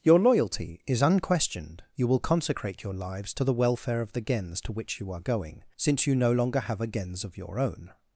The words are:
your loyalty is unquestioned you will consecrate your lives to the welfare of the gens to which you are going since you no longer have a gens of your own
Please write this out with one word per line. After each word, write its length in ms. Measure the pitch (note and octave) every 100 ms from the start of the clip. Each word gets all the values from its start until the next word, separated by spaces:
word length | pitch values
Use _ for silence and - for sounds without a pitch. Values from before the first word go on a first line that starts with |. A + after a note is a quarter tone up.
your 160 | D#3 F3
loyalty 640 | A3+ A3 G#2 - E2+ E2 -
is 160 | A#2+
unquestioned 800 | C#3 F#3+ - - - F2+ D#2 E2 -
you 120 | - A#2+
will 120 | B2+
consecrate 640 | - E3+ - C3+ G#2+ F#2+
your 120 | G2+
lives 420 | F#2+ F#2 F#2+ G2+
to 80 | -
the 100 | C3
welfare 480 | A#2+ B2 B2 - A#2
of 120 | A2+
the 80 | B2
gens 380 | A2 A#2+ F2+ F2
to 100 | -
which 280 | G#2+ - -
you 120 | G2
are 80 | F2
going 440 | G#2+ A#2 D#2+ - - -
since 300 | - C#3+ C#3+
you 80 |
no 160 | C3 B2
longer 300 | A#2+ B2 C3
have 200 | - G#2
a 60 | A2+
gens 360 | G#2+ F2+ F2+
of 140 | G2 -
your 220 | F2 G2
own 320 | C3 - E2+ - _